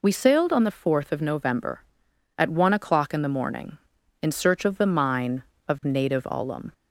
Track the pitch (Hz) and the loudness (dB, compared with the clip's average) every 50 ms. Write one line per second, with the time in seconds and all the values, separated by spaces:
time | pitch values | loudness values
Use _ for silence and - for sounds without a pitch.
0 | - 202 196 - - 262 277 311 339 349 349 254 220 208 - - - 170 156 147 | 2 2 0 4 4 4 6 6 2 2 2 2 2 0 -2 -2 -2 0 0 0
1 | 143 - 160 147 156 151 151 147 - 131 123 123 - - 64 - _ _ _ _ | 0 -2 -4 -4 -2 -2 -2 -2 -2 -2 -2 -2 -4 -8 -10 -10 _ _ _ _
2 | _ _ _ _ _ _ _ - 160 - 160 165 180 185 202 208 - - 175 151 | _ _ _ _ _ _ _ -2 -2 0 2 2 4 4 2 0 0 0 0 0
3 | 147 - - 151 147 143 139 131 127 135 - - - - 156 - _ _ _ _ | 0 0 -4 -4 -2 -2 -2 -2 -4 -4 -6 -8 -10 -12 -16 -20 _ _ _ _
4 | _ _ _ _ - 156 151 - - 180 185 - - 202 190 - 208 196 175 156 | _ _ _ _ -4 -4 -2 2 2 2 2 2 0 -2 0 2 0 2 2 2
5 | 139 135 131 127 123 123 127 131 - _ _ _ _ - 147 139 - 143 135 135 | 0 0 0 0 -2 -2 -4 -6 -8 _ _ _ _ -4 -4 -2 -2 -2 0 0
6 | 135 135 135 131 - - - 131 117 131 101 62 - - - _ _ _ | 0 0 0 -2 -2 -4 -6 -4 -4 -6 -8 -10 -10 -14 -16 _ _ _